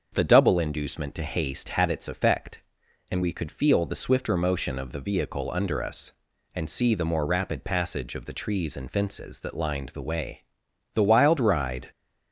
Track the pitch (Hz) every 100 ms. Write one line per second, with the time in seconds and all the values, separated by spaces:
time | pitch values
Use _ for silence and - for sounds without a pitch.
0 | _ - 82 - 127 87 78 73 73 -
1 | 71 - 76 90 71 67 - - 90 80
2 | - - 117 - - - _ _ _ _
3 | _ 92 90 - - - 151 104 80 78
4 | - 127 - 90 90 90 - 65 65 73
5 | 82 98 71 71 65 80 78 69 53 -
6 | - _ _ _ _ - 78 - 123 98
7 | 82 80 73 90 95 71 - 92 85 73
8 | 62 65 62 - - 101 80 69 64 101
9 | 101 - 50 - 73 73 78 71 65 -
10 | 67 82 62 - _ _ _ _ _ -
11 | 101 113 143 156 113 78 65 64 - _
12 | _ _ _